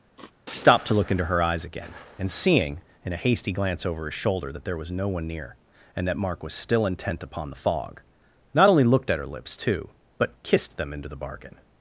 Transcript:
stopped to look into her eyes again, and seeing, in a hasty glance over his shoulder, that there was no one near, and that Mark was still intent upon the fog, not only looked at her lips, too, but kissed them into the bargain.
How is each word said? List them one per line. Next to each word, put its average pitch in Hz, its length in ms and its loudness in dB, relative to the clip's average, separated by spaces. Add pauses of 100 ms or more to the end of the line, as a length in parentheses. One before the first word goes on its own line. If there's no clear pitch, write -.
(520)
stopped - 340 6
to 113 80 2
look 104 160 2
into 90 160 2
her 87 160 2
eyes 82 220 0
again, - 260 -12 (280)
and 95 120 -4
seeing, 87 500 2 (240)
in 90 80 -2
a 87 40 -4
hasty 113 360 0
glance 92 320 -2
over 80 200 -4
his 78 100 -6
shoulder, 90 360 -2
that 71 140 -10
there 90 120 -4
was 80 140 -8
no 92 160 -2
one 87 200 -2
near, 78 300 -10 (380)
and 90 120 -2
that 87 100 0
Mark 92 260 -4
was - 100 -6
still 113 320 0
intent 92 380 -4
upon 73 280 -8
the 69 60 -12
fog, 69 460 -4 (520)
not 190 180 8
only 160 160 6
looked 123 260 4
at 82 80 2
her 69 80 -6
lips, 67 300 -8
too, - 340 -2 (280)
but - 240 -2
kissed - 360 0
them 73 140 -4
into 69 160 -8
the 71 80 -10
bargain. 69 400 -12 (240)